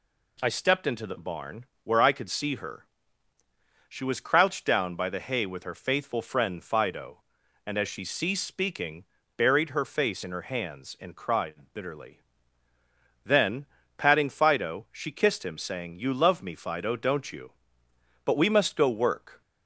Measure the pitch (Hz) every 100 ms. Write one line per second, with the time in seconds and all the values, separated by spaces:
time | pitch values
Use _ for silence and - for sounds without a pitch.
0 | _ _ _ - 123 - 185 185 143 113
1 | 104 92 85 82 69 98 127 _ - 113
2 | 131 139 104 - 147 117 87 55 _ _
3 | _ _ _ _ _ _ _ _ _ -
4 | 131 123 - 165 190 - - 110 92 87
5 | 92 92 107 131 98 92 92 85 - 139
6 | 143 120 - 131 107 87 - 110 104 82
7 | 64 - _ _ _ _ - 104 104 -
8 | 92 - 180 190 - - 190 - 85 80
9 | - _ _ - 120 139 156 143 135 -
10 | 131 92 92 90 - 123 87 71 69 -
11 | - - - 113 82 78 69 107 90 78
12 | 64 76 _ _ _ _ _ _ _ _
13 | _ _ - 139 101 123 143 _ _ -
14 | 147 147 143 - 156 135 85 - - -
15 | 156 - 208 - 90 80 - 90 87 87
16 | 127 131 165 180 95 78 90 85 98 120
17 | 127 139 - 73 64 _ _ _ _ _
18 | _ _ - 131 196 214 - - 139 107
19 | 117 - - - _ _